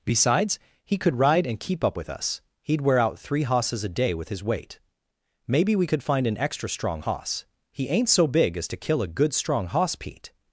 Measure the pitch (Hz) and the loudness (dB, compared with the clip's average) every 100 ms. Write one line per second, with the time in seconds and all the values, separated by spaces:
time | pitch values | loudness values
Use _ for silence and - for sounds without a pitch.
0 | - 117 123 127 214 - _ _ _ 190 | 0 2 4 2 0 -4 _ _ _ 0
1 | 175 123 135 165 151 110 - 180 104 87 | 2 4 4 4 0 -4 -4 0 0 -2
2 | 76 69 - - _ _ - 151 139 127 | -8 -6 -6 -8 _ _ -4 0 2 4
3 | 113 82 - 143 127 123 - 117 98 87 | 2 -2 -4 -2 2 2 0 -4 -4 0
4 | 123 82 80 95 104 107 - - _ _ | 0 -2 -4 -6 -2 -4 -6 -20 _ _
5 | _ _ _ _ - 131 196 208 175 147 | _ _ _ _ 0 2 2 2 2 0
6 | - 135 123 107 147 - 101 - 104 80 | 0 0 0 0 -4 -4 -6 -2 -2 -2
7 | 92 92 - - - _ _ - 135 196 | -4 -4 -6 -8 -10 _ _ -8 -2 0
8 | 247 - 156 147 104 87 - - - 156 | 2 4 4 4 2 0 -6 -6 -2 -2
9 | 92 80 151 - - 127 87 135 180 - | -2 0 0 0 -2 -2 0 0 -2 -4
10 | - - - _ _ | -12 -14 -20 _ _